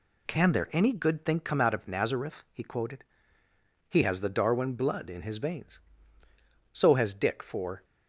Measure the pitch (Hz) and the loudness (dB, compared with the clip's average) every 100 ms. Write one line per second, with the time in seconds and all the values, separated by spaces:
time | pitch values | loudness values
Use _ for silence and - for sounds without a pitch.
0 | _ _ - 160 180 110 82 165 226 214 | _ _ -6 2 4 4 0 0 0 2
1 | 160 160 - 165 - 147 117 131 - 92 | 0 0 -2 -2 -2 0 2 0 -6 -2
2 | 113 127 143 - _ - 113 123 117 131 | -2 -2 -6 -12 _ -14 -8 -6 -6 -10
3 | - _ _ _ _ _ _ _ _ 170 | -18 _ _ _ _ _ _ _ _ 2
4 | 101 92 98 98 104 120 131 120 135 190 | 2 0 -2 0 2 2 -2 -2 -2 -2
5 | - 90 87 107 143 170 - - _ - | -8 -10 -8 -6 -6 -6 -14 -20 _ -20
6 | - _ - _ _ _ _ - 180 131 | -20 _ -20 _ _ _ _ 4 6 6
7 | 110 98 139 - - 110 90 98 _ _ | 2 0 -2 -2 -10 -6 -6 -8 _ _